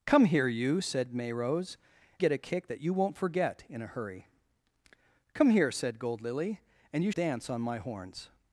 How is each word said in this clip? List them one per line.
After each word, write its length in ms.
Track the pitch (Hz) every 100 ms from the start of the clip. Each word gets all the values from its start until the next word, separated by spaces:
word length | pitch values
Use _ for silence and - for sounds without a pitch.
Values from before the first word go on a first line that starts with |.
"Come 200 | - 285
here, 220 | 208 156 127
you!" 340 | 117 127 170
said 320 | 180 135 123
Mayrose, 640 | 123 120 117 120 160 185 - _ _ _ _
"get 160 | 165
a 60 | 139
kick 300 | - 180 -
that 140 | 117
you 120 | 160
won't 240 | 185 196 -
forget 480 | 185 170 156 - -
in 120 | 127
a 60 | 107
hurry!" 400 | 127 107 95 - _ _ _ _ _ _ _ _ _ _
"Come 180 | - 285
here," 220 | 214 139
said 260 | - 127 113
Gold 220 | 120 113
Lily, 400 | 117 131 180 214 _ _ _
"and 100 | 151
you 80 | 196
dance 400 | 196 170 120 -
on 100 | 120
my 180 | 117 117
horns!" 520 | 127 104 92 - - _ _